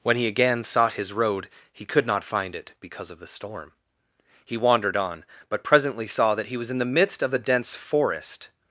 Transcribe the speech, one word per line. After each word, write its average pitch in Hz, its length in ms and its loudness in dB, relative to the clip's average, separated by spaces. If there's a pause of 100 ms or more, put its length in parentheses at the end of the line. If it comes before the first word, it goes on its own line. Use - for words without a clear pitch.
When 120 120 2
he 120 120 0
again 120 360 0
sought 117 300 2
his 98 200 -6
road 101 360 -2 (220)
he - 140 -16
could 139 200 2
not 104 180 -2
find 95 320 -4
it - 240 -12
because 85 320 -14
of 82 80 -18
the 85 80 -16
storm. 98 440 -12 (760)
He 117 120 -6
wandered 110 400 2
on, 87 280 -4 (240)
but 107 140 -4
presently 135 440 4
saw 110 280 4
that 104 120 -4
he 123 100 -6
was 117 120 -6
in 127 80 -2
the 123 80 0
midst 160 360 0
of 131 120 0
a 131 60 0
dense 123 360 0
forest. - 760 -2 (200)